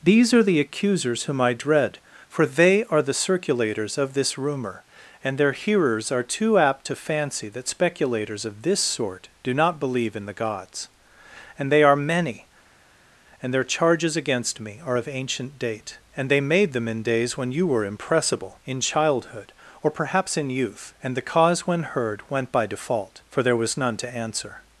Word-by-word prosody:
These 225 +8 +7
are 235 - +9
the 190 -8 +4
accusers 145 - 0
whom 145 -4 -4
I 125 0 +4
dread; 145 +5 +1 0.3
for 160 -2 +2
they 180 - +5
are 155 -6 +2
the 140 - -2
circulators 120 - -1
of 135 -1 -2
this 135 -1 +1
rumor, 135 -9 -6 0.4
and 135 0 -2
their 145 -1 +4
hearers 135 - +1
are 125 -2 0
too 220 - +2
apt 135 -5 +3
to - - -4
fancy 145 -8 -4
that 125 +4 -12
speculators 115 - -1
of 110 -1 -9
this 190 - +1
sort 95 - -1 0.2
do 125 - -2
not 160 +3 +2
believe 125 -6 -2
in 105 -2 -8
the 105 - -10
gods. 110 0 -6 0.7
And 140 -1 -4
they 150 +1 +7
are 140 -1 +8
many, 160 - -2 0.9
and 130 0 -5
their 130 -1 +1
charges 165 -1 +2
against 125 -7 -1
me 105 -1 -13
are 125 -1 0
of 120 -2 -2
ancient 130 -1 -5
date, 115 -4 -7 0.2
and 135 -2 -4
they 140 0 +5
made 165 +4 +3
them 120 -2 -3
in 110 0 -4
days 115 +1 0
when 125 -2 -4
you 170 +8 0
were 110 - +1
impressible, 105 0 -1
in 130 0 -7
childhood, 150 -2 0 0.3
or - - +2
perhaps 190 -1 -1
in 145 -4 -2
youth, 130 -1 -5
and 130 -1 -5
the 130 - -2
cause 165 +3 +3
when 175 -2 0
heard 115 -9 -4
went 135 -2 -3
by - - +1
default, - - -6
for - - +1
there 125 -2 +3
was 115 +2 -1
none 125 -6 -1
to 125 +2 -7
answer. 115 -2 -6
135 Hz, 185 wpm, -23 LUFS, 120-160 Hz, 0.9 s, are